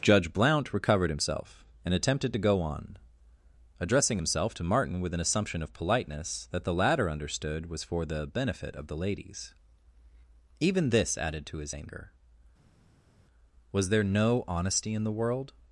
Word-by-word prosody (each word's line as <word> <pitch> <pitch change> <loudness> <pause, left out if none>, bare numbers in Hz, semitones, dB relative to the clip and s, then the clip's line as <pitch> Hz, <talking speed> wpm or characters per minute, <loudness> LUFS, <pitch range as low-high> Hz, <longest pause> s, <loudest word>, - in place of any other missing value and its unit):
Judge 100 -7 +6
Blount 140 +6 +3
recovered 100 -4 +3
himself 75 - -3 0.2
and 90 - 0
attempted 130 +6 +1
to 120 - -1
go 100 -1 +4
on, 75 -3 -7 0.8
addressing - - +4
himself - - 0
to - - -9
Martin 90 0 +1
with 90 0 -4
an 85 - -2
assumption 90 0 0
of 75 - -8
politeness 75 +4 -2
that 90 -1 -4
the 90 - -1
latter 90 +2 +3
understood 75 +2 -5
was 80 -2 -6
for 85 -1 -3
the 75 -1 -5
benefit 70 - -4
of 75 0 -11
the 75 - -8
ladies. 95 +5 -6 1.1
Even 180 -3 +3
this 115 -2 +3
added 80 -2 -4
to 80 - -10
his 75 -2 -7
anger. 70 - -14 1.6
Was 100 -2 +1
there 110 +1 +4
no 110 +5 +3
honesty 95 +4 0
in 110 0 -2
the 110 - -1
world? 120 +5 -2
90 Hz, 160 wpm, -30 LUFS, 80-110 Hz, 1.6 s, Judge